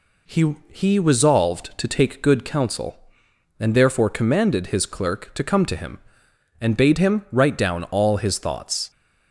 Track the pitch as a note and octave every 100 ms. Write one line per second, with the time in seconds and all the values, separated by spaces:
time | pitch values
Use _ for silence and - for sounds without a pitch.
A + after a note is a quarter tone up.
0 | _ _ _ - D#3+ D3 _ - F#3+ G3+
1 | D#3+ B2 D3 B2+ F2 F2 - - A#2 -
2 | C3+ - C#3+ C3 - D3+ A#2+ - - -
3 | - _ _ _ _ _ A2 A2+ C3 -
4 | G#2+ - A2+ E3 A3 G#2 F2+ G2+ - -
5 | F#2 F#2+ - - - G3 F3+ D#2+ D2 -
6 | - _ _ _ _ _ A#2 A2 C#3 D#3
7 | F#3+ G#3+ - A#2+ C#3+ - F#2+ F2 - G2
8 | G#2+ G#2 G2+ - - C2 - - - _
9 | _ _ _